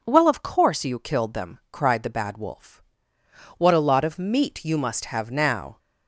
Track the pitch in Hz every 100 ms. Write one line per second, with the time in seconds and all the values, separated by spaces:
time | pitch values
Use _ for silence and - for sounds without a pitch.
0 | - 294 330 269 - - 320 151 135 123
1 | - 147 113 113 90 131 _ - 139 117
2 | 117 110 104 107 101 - - _ _ _
3 | _ _ _ - - - 175 165 147 135
4 | 156 156 185 254 285 - 156 160 127 -
5 | - 120 110 135 147 110 69 - _ _